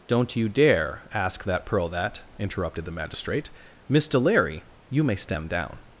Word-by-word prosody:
"Don't 120 Hz, 0 st, +2 dB
you 115 Hz, -2 st, +1 dB
dare 145 Hz, +9 st, +4 dB
ask 95 Hz, +2 st, -2 dB
that 90 Hz, -3 st, -2 dB
pearl 85 Hz, -, 0 dB
that," 85 Hz, 0 st, -4 dB, 0.2 s
interrupted 90 Hz, -4 st, -5 dB
the 90 Hz, -, -9 dB
magistrate. 80 Hz, -2 st, -4 dB, 0.4 s
"Miss 150 Hz, +3 st, +5 dB
Delary, 135 Hz, -5 st, +3 dB, 0.3 s
you 150 Hz, +4 st, +2 dB
may 130 Hz, -8 st, +2 dB
stem 80 Hz, -4 st, -3 dB
down." 85 Hz, -4 st, -4 dB
95 Hz, 160 wpm, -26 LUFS, 85-125 Hz, 0.4 s, Miss